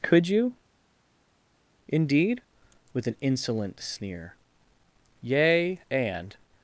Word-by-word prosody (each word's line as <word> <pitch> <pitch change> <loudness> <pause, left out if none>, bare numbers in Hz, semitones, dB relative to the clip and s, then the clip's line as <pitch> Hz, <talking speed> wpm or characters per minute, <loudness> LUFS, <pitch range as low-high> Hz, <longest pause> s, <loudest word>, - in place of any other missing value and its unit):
"Could 170 0 +6
you, 225 +6 +2 1.4
indeed?" 160 - +3 0.5
with 125 -2 -4
an 115 - -2
insolent 120 -7 -2
sneer. 90 -4 -9 0.9
"Yea, 165 +7 +4
and 100 -8 -2
135 Hz, 80 wpm, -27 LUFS, 110-170 Hz, 1.4 s, Could